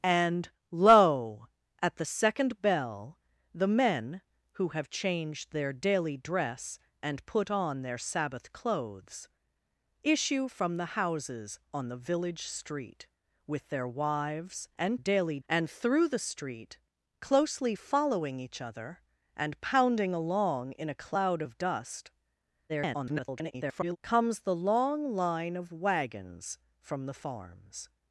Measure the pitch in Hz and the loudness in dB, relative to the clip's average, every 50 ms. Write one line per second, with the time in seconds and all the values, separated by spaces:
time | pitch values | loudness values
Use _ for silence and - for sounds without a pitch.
0 | - 185 175 175 175 170 175 175 170 - _ _ _ _ - 165 185 214 226 214 | 4 6 6 6 6 4 2 0 -4 -6 _ _ _ _ 0 8 12 12 12 12
1 | 196 165 143 131 117 110 107 107 113 - _ _ _ _ _ _ - 175 _ - | 12 10 6 2 -2 -6 -10 -12 -16 -20 _ _ _ _ _ _ -2 -2 _ -2
2 | 165 - - - - 214 - - 269 262 226 _ - 208 185 151 131 117 107 101 | -6 -6 0 2 2 2 4 2 0 0 -2 _ 2 2 2 2 0 -4 -6 -10
3 | 104 131 165 _ _ _ _ _ _ _ - 165 190 196 214 233 269 226 170 123 | -12 -14 -16 _ _ _ _ _ _ _ -2 0 2 2 4 4 4 4 2 0
4 | 107 123 160 196 _ _ _ _ _ _ _ - 190 160 143 160 143 - - - | -4 -6 -10 -12 _ _ _ _ _ _ _ -4 -4 -2 -2 -4 -6 -6 -8 -2
5 | - 190 175 170 160 156 151 - - _ - 151 143 139 135 123 - 196 202 190 | -2 0 0 0 -4 -6 -8 -10 -12 _ -4 -4 -2 -2 -4 -2 0 2 2 2
6 | 165 160 143 131 - 151 175 185 156 120 127 - - - - - _ _ _ _ | 2 0 -4 -6 -6 -4 -2 0 0 -2 -4 -8 -12 -14 -14 -14 _ _ _ _
7 | - 147 143 135 - - - 220 196 - 208 202 185 156 139 135 131 127 120 120 | -6 -4 -4 -4 -8 -2 -2 -2 0 0 -2 -2 0 -2 -2 -4 -4 -6 -6 -6
8 | - - - 180 156 127 131 123 - - - - - 240 214 160 123 110 101 95 | -8 -6 -2 -2 -2 -2 -4 -8 -12 -14 -20 -6 -2 -2 -2 -2 -2 -6 -10 -14
9 | - - - - - _ _ _ _ _ _ _ _ _ _ _ _ _ _ _ | -16 -16 -18 -18 -18 _ _ _ _ _ _ _ _ _ _ _ _ _ _ _
10 | - 294 311 - - - 285 269 269 254 - - 190 175 175 170 175 160 - 220 | 2 2 2 2 2 -2 0 -2 -2 -4 -2 -2 -2 -2 0 -2 -4 -4 -2 -2
11 | 196 170 165 156 135 - 127 113 107 104 - - _ _ - 143 131 120 123 123 | 0 0 0 -2 -4 -6 -10 -10 -10 -12 -14 -18 _ _ -6 -6 -4 -4 -8 -8
12 | 123 170 175 170 180 175 170 - - - - - - - 156 143 123 - - _ | -2 -2 -2 0 0 -4 -6 -8 -10 -10 -10 -12 -8 -8 -8 -8 -8 -10 -16 _
13 | - _ _ _ _ _ _ _ _ - 151 139 _ _ 151 135 123 123 117 135 | -20 _ _ _ _ _ _ _ _ -6 -6 -6 _ _ -4 -4 -4 -4 -4 -2
14 | 151 147 151 147 147 147 151 156 170 185 - - - _ _ - 170 196 247 247 | -2 0 0 0 -2 -2 -4 -6 -8 -10 -12 -14 -14 _ _ -2 -2 -2 -2 -2
15 | - 190 202 196 175 165 151 139 - - 160 170 165 151 - - - 240 262 311 | 0 2 2 2 2 0 -2 -6 -2 0 2 2 2 0 -4 -2 0 2 4 4
16 | 339 311 262 220 - - - - 147 135 120 113 110 _ - _ _ _ _ _ | 4 2 0 -4 -4 -6 -8 -8 -8 -10 -10 -10 -14 _ -18 _ _ _ _ _
17 | _ _ _ _ - - 277 269 311 302 - - 269 240 214 - - - - 285 | _ _ _ _ -2 4 4 4 4 4 -2 -2 -2 -2 -2 -2 -4 0 0 2
18 | 302 294 240 180 156 139 131 131 127 127 - - 127 117 110 117 113 131 180 - | 2 2 0 0 -2 -2 -4 -6 -8 -10 -10 -10 -10 -10 -8 -10 -10 -10 -12 -14
19 | _ _ _ _ _ _ _ - 147 151 147 _ - - - 269 254 247 240 214 | _ _ _ _ _ _ _ -4 -2 -2 -2 _ -6 2 4 6 6 6 4 2
20 | 202 185 180 165 160 165 180 208 208 180 147 123 123 135 - - 156 156 135 - | 2 0 0 0 0 0 2 2 2 2 2 0 -4 -8 -8 -6 -6 -6 -6 -8
21 | - - - 196 190 185 180 160 156 127 113 _ 175 185 160 107 120 - - - | -8 -2 0 2 2 2 0 0 -4 -8 -6 _ -2 -2 -2 -4 -6 -10 -14 -14
22 | - - _ _ _ _ _ _ _ _ _ _ _ _ 156 147 143 147 123 143 | -16 -18 _ _ _ _ _ _ _ _ _ _ _ _ -4 -2 -2 -2 -2 -4
23 | 135 123 147 147 127 - 131 - 160 165 - 170 160 139 - - 175 175 175 - | -2 -2 -2 -4 -2 -6 -8 -8 -8 -8 -6 -6 -6 -6 -4 -4 -4 -4 -4 -6
24 | - - 233 233 233 233 220 - _ 196 185 170 175 196 214 240 254 277 294 302 | -4 0 2 2 2 2 -2 -2 _ -2 -2 0 0 2 2 2 2 0 -2 -4
25 | 294 277 220 190 180 175 165 165 165 175 175 180 180 170 170 160 175 202 185 165 | -4 -4 -2 -2 -2 0 -2 -2 -4 -4 -6 -8 -8 -10 -10 -2 0 0 2 2
26 | 139 117 110 101 95 90 87 87 - - - _ _ _ _ _ _ - 151 139 | 0 -4 -6 -12 -12 -12 -14 -14 -14 -14 -14 _ _ _ _ _ _ -8 -6 -6
27 | 135 135 131 - - 147 127 110 90 90 90 92 95 95 - - - _ _ _ | -6 -8 -10 -8 -8 -8 -8 -8 -12 -14 -18 -20 -20 -18 -16 -16 -16 _ _ _
28 | _ _ | _ _